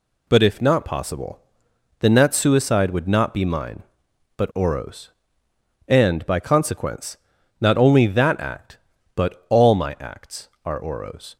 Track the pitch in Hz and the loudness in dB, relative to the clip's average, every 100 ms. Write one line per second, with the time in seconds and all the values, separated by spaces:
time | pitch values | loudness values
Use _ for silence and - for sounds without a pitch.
0 | _ _ _ 117 107 - 127 160 - 69 | _ _ _ 4 4 2 0 0 -2 -10
1 | - 67 53 - _ _ _ _ _ _ | -8 -12 -12 -14 _ _ _ _ _ _
2 | 113 117 143 - 143 135 - 107 95 90 | 2 4 4 2 2 2 2 0 0 -2
3 | 85 107 113 101 90 82 62 53 - _ | -2 0 0 -2 -4 -4 -8 -14 -20 _
4 | _ _ _ - 101 - 90 69 - - | _ _ _ -8 -6 -2 -2 -2 -8 -18
5 | - _ _ _ _ _ _ _ - 131 | -20 _ _ _ _ _ _ _ 0 2
6 | 104 82 80 90 - 151 151 104 76 57 | 2 0 -4 -6 0 -2 -2 -8 -8 -10
7 | - - _ _ _ _ 107 110 131 139 | -16 -18 _ _ _ _ -2 4 4 4
8 | 113 98 143 - 67 58 _ - _ _ | 4 2 0 -2 -8 -12 _ -20 _ _
9 | _ - 90 - _ 113 120 101 73 67 | _ -4 -4 -4 _ 4 4 2 -4 -10
10 | 62 - _ - - _ 85 76 80 65 | -16 -16 _ -20 -20 _ -10 -8 -8 -10
11 | 50 - - | -12 -16 -20